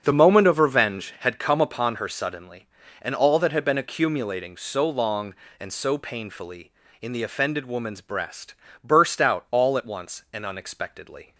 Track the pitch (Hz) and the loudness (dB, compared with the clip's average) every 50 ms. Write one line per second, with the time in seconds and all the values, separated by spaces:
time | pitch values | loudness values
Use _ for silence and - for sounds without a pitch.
0 | _ 147 143 147 156 185 202 214 202 180 160 156 156 139 127 131 110 104 98 95 | _ 2 6 8 8 8 8 8 6 6 6 4 2 4 6 4 4 4 0 -6
1 | - - - - - 127 117 - - - 147 151 156 - - - 120 117 113 - | -10 -12 -14 -2 -2 -2 -2 -2 0 0 2 2 2 -2 0 -2 -2 -2 -2 -4
2 | 107 95 - - 104 90 90 87 87 90 87 92 _ _ _ _ _ - - - | -6 -8 -6 -6 -6 -6 -6 -10 -16 -18 -20 -20 _ _ _ _ _ -20 -20 -12
3 | - 123 139 - 135 147 147 160 175 156 139 156 135 143 139 139 131 - - - | -8 -8 0 2 4 4 6 4 2 2 0 0 0 0 -2 -2 -4 -6 -2 -2
4 | 160 160 156 143 117 101 95 92 90 87 90 - - - - 139 147 160 147 127 | -2 0 0 -2 -4 -4 -6 -6 -8 -10 -14 -14 -14 -6 -2 0 0 0 0 -2
5 | 117 110 104 104 104 101 95 _ - - - _ - 98 - - - 135 143 147 | -2 0 -2 -2 -4 -8 -12 _ -20 -20 -16 _ -12 -10 -10 -6 -2 -2 -2 -2
6 | - - 123 117 110 104 - - 92 87 90 87 82 _ _ _ _ _ _ _ | -4 -10 -10 -10 -10 -12 -12 -12 -12 -12 -12 -16 -16 _ _ _ _ _ _ _
7 | - 117 123 117 113 - - - 139 147 151 147 135 123 120 120 117 110 104 92 | -10 -8 -4 -4 -6 -6 -2 -2 -2 0 0 -4 -6 -4 -6 -6 -6 -6 -10 -12
8 | - _ 101 95 85 - - - - - - _ _ - - - - 120 151 160 | -12 _ -6 -6 -6 -6 -10 -18 -20 -20 -20 _ _ -20 -20 -20 -2 4 6 6
9 | 170 - - - 151 127 104 90 - _ - 123 127 135 139 127 117 117 104 92 | 6 4 2 2 2 2 2 0 -4 _ 2 4 4 4 2 0 -2 -4 -10 -10
10 | 87 87 - - _ _ - 107 104 101 95 95 90 - - _ 92 87 _ - | -8 -12 -14 -16 _ _ -12 -10 -8 -8 -8 -8 -10 -12 -8 _ -8 -8 _ -18
11 | 87 73 73 71 - _ _ | -18 -16 -18 -20 -20 _ _